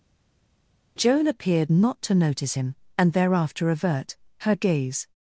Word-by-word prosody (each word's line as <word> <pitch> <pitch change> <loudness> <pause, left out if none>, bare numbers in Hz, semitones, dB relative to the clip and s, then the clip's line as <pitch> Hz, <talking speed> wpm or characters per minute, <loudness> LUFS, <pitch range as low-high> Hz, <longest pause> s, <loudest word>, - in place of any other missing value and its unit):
Joan 275 +6 +3
appeared 170 - 0
not 200 +10 +3
to 200 - 0
notice 145 -7 +1
him, 130 -1 -4 0.2
and 175 -3 +4
thereafter 180 -2 +1
avert; 155 -4 -3 0.2
her 210 -1 +1
gaze. 140 -9 -1
170 Hz, 125 wpm, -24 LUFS, 145-195 Hz, 0.2 s, and